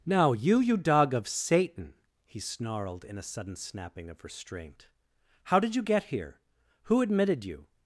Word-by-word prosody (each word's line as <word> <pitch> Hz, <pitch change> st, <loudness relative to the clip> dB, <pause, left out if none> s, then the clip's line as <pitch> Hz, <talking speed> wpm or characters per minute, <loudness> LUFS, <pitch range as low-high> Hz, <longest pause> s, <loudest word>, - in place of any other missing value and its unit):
"Now, 175 Hz, -6 st, +4 dB
you 180 Hz, -, +3 dB
you 240 Hz, -3 st, +3 dB
dog 150 Hz, -6 st, +4 dB
of 120 Hz, -5 st, -2 dB
Satan," 170 Hz, -, 0 dB, 0.3 s
he -, -, -15 dB
snarled 100 Hz, -6 st, -7 dB
in 100 Hz, -1 st, -12 dB
a -, -, -10 dB
sudden 95 Hz, 0 st, -10 dB
snapping 85 Hz, -3 st, -12 dB
of 80 Hz, -, -19 dB
restraint, 80 Hz, -6 st, -14 dB, 0.6 s
"how 185 Hz, -, +4 dB
did 230 Hz, +3 st, -2 dB
you 255 Hz, -, 0 dB
get 210 Hz, -2 st, +1 dB
here? -, -, -8 dB, 0.5 s
Who 240 Hz, +3 st, +3 dB
admitted 200 Hz, -, +1 dB
you?" 75 Hz, -6 st, -13 dB
145 Hz, 170 wpm, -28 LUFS, -, 0.6 s, Now